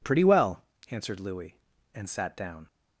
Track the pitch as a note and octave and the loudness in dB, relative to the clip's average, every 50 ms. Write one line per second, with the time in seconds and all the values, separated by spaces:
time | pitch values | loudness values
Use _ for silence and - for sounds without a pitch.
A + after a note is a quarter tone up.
0 | - - C#3 D#3+ F#3 F#3+ G3+ F3+ B2 F#2+ E2+ - _ _ _ _ - - B2 A2 | 0 2 2 4 6 6 6 6 6 2 -2 -8 _ _ _ _ -16 -10 -10 -10
1 | - - G#2 F#2 G2 G2+ F#2 F2+ E2+ - _ _ _ _ _ _ _ _ _ A2 | -8 -8 -10 -8 -8 -8 -8 -8 -10 -14 _ _ _ _ _ _ _ _ _ -12
2 | G2+ F#2+ - - F#2+ F2 - - G2+ F2+ E2 D#2+ D#2+ _ _ _ _ _ _ _ | -12 -8 -6 -6 -6 -6 -6 -8 -10 -10 -10 -12 -18 _ _ _ _ _ _ _